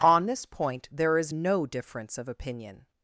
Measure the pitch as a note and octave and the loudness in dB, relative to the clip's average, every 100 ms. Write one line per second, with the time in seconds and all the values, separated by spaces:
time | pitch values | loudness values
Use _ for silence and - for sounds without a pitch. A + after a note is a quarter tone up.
0 | E3 E3+ G3 C4 - - D3 B2+ - D3 | 8 6 4 -6 -8 -4 -4 -4 -10 0
1 | D#3+ D#3+ D#3 D#3 F3 G3 C#3+ B2+ - B2 | 2 2 0 -2 0 0 0 -6 -8 -12
2 | A2 - B2 A#2+ C3 A#2+ G#2+ G2 - _ | -10 -10 -8 -8 -8 -8 -12 -16 -20 _